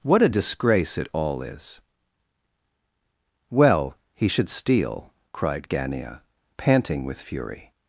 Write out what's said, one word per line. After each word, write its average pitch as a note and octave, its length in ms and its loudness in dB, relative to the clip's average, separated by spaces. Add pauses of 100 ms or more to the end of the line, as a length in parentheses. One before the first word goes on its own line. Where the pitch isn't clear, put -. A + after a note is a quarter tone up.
What F3+ 180 4
a G3 80 4
disgrace G#2 680 0
it C#2+ 140 -6
all D2+ 300 -2
is!" - 400 -14 (1700)
"Well, G#2 460 4 (200)
he G#2+ 120 0
should G#2 220 0
steal," D2 640 -2 (180)
cried D2 360 -4
Gania, C2+ 540 -6 (360)
panting E2+ 480 0
with C2+ 140 -10
fury. - 520 -12 (160)